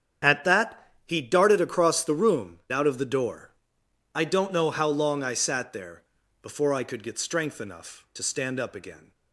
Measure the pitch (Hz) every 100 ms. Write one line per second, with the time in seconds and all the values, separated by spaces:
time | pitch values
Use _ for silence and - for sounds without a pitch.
0 | _ _ 143 143 180 190 233 - _ _
1 | - 170 120 180 208 202 151 - 170 151
2 | - 151 226 156 90 85 _ 131 147 127
3 | 131 131 117 80 - _ _ _ _ _
4 | _ 151 160 190 196 175 160 135 156 147
5 | 151 143 131 117 - 131 117 107 90 82
6 | _ _ _ _ 110 - 147 139 120 117
7 | 110 107 - 165 156 - 101 85 - -
8 | _ - - - 131 131 117 101 92 78
9 | 78 _ _